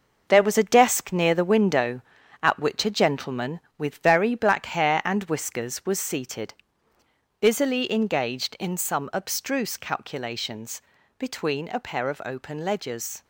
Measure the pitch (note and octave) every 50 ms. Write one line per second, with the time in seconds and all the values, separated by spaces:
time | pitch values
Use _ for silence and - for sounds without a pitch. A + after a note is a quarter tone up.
0 | _ _ _ _ _ _ G3 G3+ G3 G#3+ - A3+ G#3+ - - A#3+ B3+ A#3+ - -
1 | - - F3+ F3 E3+ E3 E3+ E3+ F3 F3 G#3+ A3 G#3 F#3+ D3+ C3+ A#2+ A#2+ B2 B2+
2 | _ _ _ _ _ _ - _ - D#3+ - - D3+ - - - - A3 G#3 -
3 | G3 D#3 C#3+ C3+ - C#3+ C3 B2 A#2+ B2+ D#3+ F3 _ _ _ - D3+ C#3+ - -
4 | - E3 E3 E3+ G3 A#3 A#3+ A3+ - G#3 F#3+ F#3 - - - E3+ D#3 D3+ D3+ D#3
5 | - F3+ F#3+ G#3 F#3+ E3 D#3 C#3+ - - _ B2 A#2 B2 - - _ F#3 G3 -
6 | - - F3 C#3 B2+ - - A2+ A2 - - _ _ _ _ _ _ _ _ _
7 | _ _ _ _ _ _ _ _ - G#3+ A3 - C#4+ C4+ B3+ B3+ B3+ - - A3
8 | A3 G3 E3 C#3+ B2+ A#2 B2+ B2+ - - - - - F3+ F3+ F3 - - F3 C#3+
9 | C#3 - - F#3+ F#3 - - - - - C#4 C4+ A3+ - - - - - C#3 -
10 | - - - C3+ B2 A#2 A#2 A#2 - - A#2 G#2+ A2+ A2+ - - _ _ _ _
11 | _ _ _ _ C4 B3+ - - - D#3 C#3+ C#3 D#3+ - - B3 - - - B2+
12 | B2 C3+ C#3+ - - A#2+ C3 C3 - - D3+ D3+ D#3+ F#3+ G#3 - - C3 A#2+ A#2
13 | - - - - _